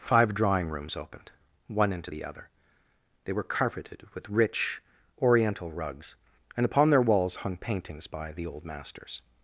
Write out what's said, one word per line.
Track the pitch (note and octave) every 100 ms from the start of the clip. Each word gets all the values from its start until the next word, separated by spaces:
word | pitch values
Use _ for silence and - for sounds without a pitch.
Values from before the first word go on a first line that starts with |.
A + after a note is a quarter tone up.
Five | - A#2 A2+
drawing | G2+ G#2+ F#2+ E2
rooms | D2+ D2 -
opened | D2+ - - _ _ _ -
one | G#2 G#2
into | F2+ -
the | D#2
other; | D2+ - - _ _ _ _ _ _ _
they | -
were | G2
carpeted | - - B2+ - - - -
with | F#2 -
rich, | G#2 A2 - - - _ _ _ _
oriental | B2+ A#2+ A2 G2+ E2+
rugs, | D#2+ D#2 C#2 - - _ _ _ -
and |
upon | A#2+ C#3 D3+
their | C#3
walls | A#2+ G2+ F#2 -
hung | G2 F2+
paintings | - G2 - D2
by | - D#2 D#2
the | D#2+
old | E2+ D2
masters. | D#2+ D2 C#2+ - - - _ _